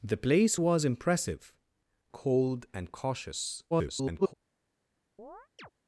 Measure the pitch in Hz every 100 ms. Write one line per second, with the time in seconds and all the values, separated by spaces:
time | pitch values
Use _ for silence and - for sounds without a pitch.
0 | 104 107 127 165 220 - 170 170 147 120
1 | - 175 - 80 - _ _ _ _ _
2 | _ - 139 127 131 127 - 95 90 -
3 | 131 127 - - - - _ 165 151 -
4 | 135 82 196 - _ _ _ _ _ _
5 | _ - 254 381 571 - - _